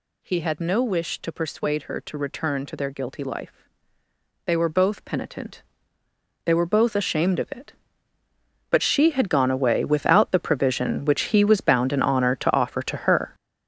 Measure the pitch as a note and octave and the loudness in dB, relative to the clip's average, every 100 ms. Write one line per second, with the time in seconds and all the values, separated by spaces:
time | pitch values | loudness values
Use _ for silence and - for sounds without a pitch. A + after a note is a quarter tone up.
0 | _ _ _ F3+ D#3+ D#3 E3 G3+ B3+ F3+ | _ _ _ -4 -2 -4 -2 -2 0 -2
1 | E3+ - - - D#3 - D3+ D3+ - C#3 | -4 -8 -10 -6 -8 -4 -2 -2 -4 -10
2 | - D3 C#3+ - D#3 C#3 C3+ C#3+ C#3 C#3 | -8 -6 -6 -4 -4 -4 -6 -6 -6 -6
3 | C3 - C3+ - - _ _ _ _ _ | -8 -6 -8 -8 -10 _ _ _ _ _
4 | _ _ _ _ - E3+ E3 F3 F#3+ G#3 | _ _ _ _ -4 0 0 2 0 0
5 | - - - - - - _ _ _ _ | -6 -6 -6 -10 -12 -14 _ _ _ _
6 | _ _ _ _ - E3 E3+ G#3+ A#3 G3+ | _ _ _ _ 0 0 2 2 2 0
7 | - - F3+ E3+ - A#3+ - _ _ _ | -2 0 0 0 -4 -8 -14 _ _ _
8 | _ _ _ _ _ _ _ D#3+ - - | _ _ _ _ _ _ _ 0 0 2
9 | D#4+ C4+ G3+ D3 C3 C3 B2+ A2+ C3+ D3 | 2 2 0 2 2 2 2 2 0 0
10 | - F3 A3 F3+ - C#3 C3+ - B2+ A#2 | 4 4 4 0 0 0 0 0 -2 -2
11 | C#3 C#3+ - G#3 G3+ G#3 - B2 C3 C#3 | 0 -2 2 2 4 4 4 2 2 0
12 | - C3 B2+ C3 - C#3 B2 B2+ - - | 0 2 2 2 2 2 2 -2 -6 -2
13 | - F3+ - _ _ _ | 0 0 0 _ _ _